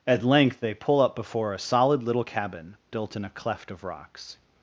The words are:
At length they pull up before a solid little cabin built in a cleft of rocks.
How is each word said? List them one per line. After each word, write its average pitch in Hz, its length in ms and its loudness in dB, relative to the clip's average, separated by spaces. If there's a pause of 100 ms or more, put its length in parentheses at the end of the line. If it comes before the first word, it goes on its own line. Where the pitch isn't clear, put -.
At 123 160 4
length 131 360 4
they 110 140 -4
pull 143 260 0
up 127 160 2
before 110 380 -4
a 95 60 -8
solid 127 440 2
little 117 200 0
cabin 95 540 -8 (160)
built 110 260 -6
in 101 80 -4
a 98 40 -10
cleft - 420 -6
of 92 120 -14
rocks. - 540 -14 (260)